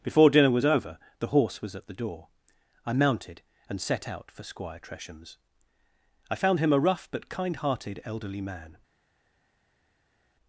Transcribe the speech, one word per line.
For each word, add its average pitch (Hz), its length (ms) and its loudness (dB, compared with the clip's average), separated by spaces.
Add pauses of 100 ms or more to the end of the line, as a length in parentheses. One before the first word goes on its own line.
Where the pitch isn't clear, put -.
Before 151 280 8
dinner 139 200 8
was 123 140 2
over 110 340 0 (220)
the 113 80 -4
horse 127 340 2
was 101 140 -8
at 92 120 -14
the 98 60 -12
door. 90 340 -8 (580)
I 120 80 -2
mounted, 127 480 0 (260)
and 98 120 -6
set - 280 -4
out 90 220 -12
for - 120 -18
Squire 85 360 -12
Tresham's. - 580 -16 (920)
I 107 60 -2
found 190 220 2
him 151 140 2
a 139 60 4
rough 175 320 0
but - 180 -10
kind 180 280 -6
hearted 113 500 -6
elderly 107 360 -8
man. 85 360 -10 (1700)